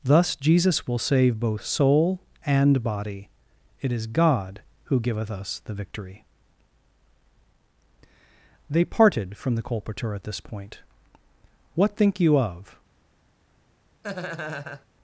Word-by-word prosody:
Thus 155 +6 +5
Jesus 165 +5 +3
will 120 -1 -1
save 125 -3 +3
both 110 -2 -2
soul 155 +7 +3 0.2
and 140 -2 +4
body 105 -3 -6 0.5
it 135 - -2
is 115 -2 -3
God 110 - +1 0.2
who 135 - +1
giveth 110 -2 -3
us 100 -2 -6
the 110 - -7
victory.'" 100 -1 -10 2.5
They 165 +4 +3
parted 115 - +3
from 125 +2 -2
the 115 - -3
colporteur 110 -2 -5
at 100 - -10
this 105 -4 -6
point. 100 +2 -13 1.0
"What 205 +4 +2
think 200 -3 +3
you 155 -5 +5
of 90 - -5
120 Hz, 110 wpm, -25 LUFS, 105-150 Hz, 2.5 s, Thus